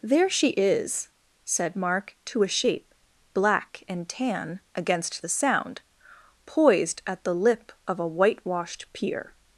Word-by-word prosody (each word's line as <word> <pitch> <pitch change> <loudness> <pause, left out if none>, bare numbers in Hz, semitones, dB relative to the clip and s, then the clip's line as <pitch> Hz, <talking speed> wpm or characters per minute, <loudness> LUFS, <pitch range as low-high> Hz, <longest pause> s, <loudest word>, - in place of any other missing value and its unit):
"There 300 +12 +4
she 315 -6 +4
is," 195 -4 +1 0.4
said 170 -3 0
Mark 185 +1 -2
to 220 - +1
a - - +3
shape, - - 0 0.4
black 205 +1 +2
and 175 -3 -7
tan 195 -8 -4
against 175 -2 -1
the 165 - -9
sound, 265 - +1 0.6
poised 300 - +4
at 190 -1 -6
the 180 - 0
lip 230 +5 +2
of 190 -2 -3
a 170 - -1
whitewashed 180 0 0
pier. - - -5
190 Hz, 140 wpm, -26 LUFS, 175-225 Hz, 0.6 s, There